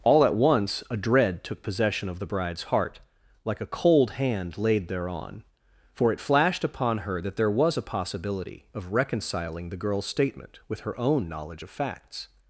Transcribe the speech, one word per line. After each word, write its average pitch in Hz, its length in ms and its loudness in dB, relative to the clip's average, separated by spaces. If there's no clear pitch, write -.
All 143 220 8
at 87 80 4
once 110 560 2
a 117 80 -2
dread 104 460 2
took - 180 -10
possession 104 480 0
of 90 80 -6
the 95 80 -6
bride's 87 380 -4
heart, - 360 -2
like 107 160 -2
a - 140 -6
cold 151 360 6
hand 101 460 -4
laid 104 300 2
thereon; 90 560 -6
for 117 180 4
it - 80 -2
flashed 151 440 2
upon 120 420 -2
her 92 160 -2
that 92 140 -6
there 107 160 2
was 147 260 2
a 117 80 -6
possibility 95 880 -6
of 92 200 -8
reconciling 87 760 -2
the 92 120 -8
girl's 101 240 -2
statement - 640 -4
with 107 180 -6
her 107 100 -6
own 127 300 0
knowledge 78 380 -10
of 90 80 -14
facts. - 580 -8